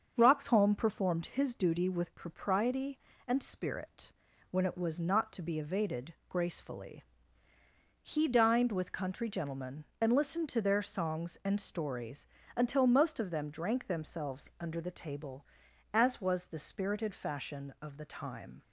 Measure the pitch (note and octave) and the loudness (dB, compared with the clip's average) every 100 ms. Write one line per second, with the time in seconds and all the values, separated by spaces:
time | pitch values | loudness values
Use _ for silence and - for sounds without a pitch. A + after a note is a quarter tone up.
0 | _ - A#3 D4 - A3+ G3+ G#3 G#3+ - | _ 6 8 8 6 6 6 4 0 2
1 | F#3 E3 E3+ - C#4 - F3 E3 F#3 F3 | 0 0 -2 0 0 2 2 2 0 0
2 | F3 - E3+ - - F#3+ A#3+ C4 C4+ C4+ | -4 -6 -14 -8 0 2 2 0 -4 -8
3 | _ _ - C4 - - D3+ - - - | _ _ -2 -2 -2 -4 -4 -4 -8 -14
4 | - _ _ _ _ F#3 F3+ - F3 D#3+ | -18 _ _ _ _ 0 0 0 -4 -2
5 | E3+ G3+ - - E3 D#3 D3 F#3+ G#3 B2+ | 2 2 0 -6 -4 -4 -2 -2 -2 -4
6 | C#3+ - _ F3+ F3 - - G#2 F#2+ - | -6 -18 _ -2 -2 -4 -10 -10 -12 -16
7 | _ _ _ _ _ _ _ _ _ _ | _ _ _ _ _ _ _ _ _ _
8 | - D4+ D#4 A#3+ A3+ A#3 B3 F#3+ F3+ - | -4 0 4 6 6 4 2 0 -2 -4
9 | F#3+ - A#3 G3 C#3+ C3+ B2+ C#3+ - _ | -4 -2 -4 -2 -4 -4 -6 -8 -14 _
10 | A3+ B3+ D4 E4+ D#4+ A#3+ G3 G3+ G3+ - | 4 4 2 -2 0 0 2 2 0 -2
11 | E3 D#3+ E3+ - G3 G3+ - - D3 B2 | -2 -2 -6 -4 -2 0 -2 -4 -2 -2
12 | A2+ C#3 - - - - B3 C#4 B3+ B3+ | -6 -10 -16 -20 -8 -2 2 4 6 6
13 | D#4+ - F#3+ D#3+ D3 D3 F3 B3 - E3 | 4 0 -2 -2 -4 -4 -2 -4 -2 -4
14 | D#3 E3+ C#3+ C3 - _ E3 E3 E3 - | -4 -6 -4 -6 -12 _ -6 -4 -6 -8
15 | E3 C#3+ D3 C3+ _ _ _ _ _ A3 | -8 -8 -8 -12 _ _ _ _ _ 2
16 | B3 - F#3 F3+ - F#3+ - - G3 G#3 | 2 2 0 0 -2 -8 -8 -4 -4 -2
17 | G#3+ - E3+ C#3+ - C#3+ C#3 - D3+ C#3+ | -4 -4 -4 -4 -6 -8 -8 -10 -12 -10
18 | D3+ - C#3 A#2+ G2 C3+ _ | -12 -8 -8 -8 -12 -16 _